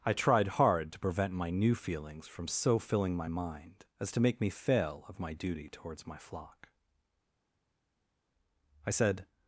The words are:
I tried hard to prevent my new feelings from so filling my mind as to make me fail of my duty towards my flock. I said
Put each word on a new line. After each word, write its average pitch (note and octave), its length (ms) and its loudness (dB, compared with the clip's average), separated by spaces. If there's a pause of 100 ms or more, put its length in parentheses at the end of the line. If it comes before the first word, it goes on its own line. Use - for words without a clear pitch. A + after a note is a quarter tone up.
I A2 100 0
tried G#2 460 4
hard F2 360 4
to - 60 -18
prevent F#2+ 340 0
my F2 160 -2
new G#2+ 260 4
feelings D2+ 500 -8
from - 220 -10
so A#2 320 2
filling F#2+ 380 0
my E2 100 -4
mind E2 600 -6 (140)
as G2+ 120 -4
to A#2+ 80 0
make A#2+ 200 4
me G#2+ 80 2
fail E2 600 0
of - 100 -16
my E2 160 -6
duty D#2 340 -6
towards - 380 -14
my D2+ 120 -12
flock. - 520 -16 (2250)
I A2 60 -2
said G2+ 400 0 (180)